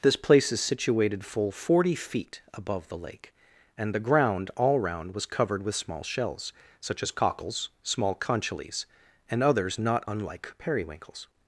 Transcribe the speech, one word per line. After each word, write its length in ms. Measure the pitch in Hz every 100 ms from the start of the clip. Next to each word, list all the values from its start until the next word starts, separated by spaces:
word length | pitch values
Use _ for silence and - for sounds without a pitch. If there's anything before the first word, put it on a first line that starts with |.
This 140 | 143
place 360 | - - 143 -
is 80 | 113
situated 640 | - 131 - 113 107 98
full 280 | - 113 101
forty 420 | - - 170 180
feet 480 | 156 - 120 - - _
above 340 | - 95 95 -
the 100 | 87
lake, 360 | 85 - - _ _ _ _ -
and 160 | 107
the 60 | 104
ground 500 | 110 151 123 95 95 -
all 220 | 127 139
round 340 | 92 85 85
was 140 | 101 -
covered 360 | - 110 101
with 120 | 101
small 280 | - - 78
shells, 500 | - - 113 - - - - _
such 240 | - -
as 80 | 98
cockles, 580 | - 101 - 87 - - _
small 320 | - - 101
conchilies, 680 | 92 - 117 - 85 - - - _ _ _ _
and 140 | 117
others 340 | 139 117 92 101
not 280 | 113 117
unlike 500 | - 107 98 - - -
periwinkles. 680 | - 135 80 78 - - - _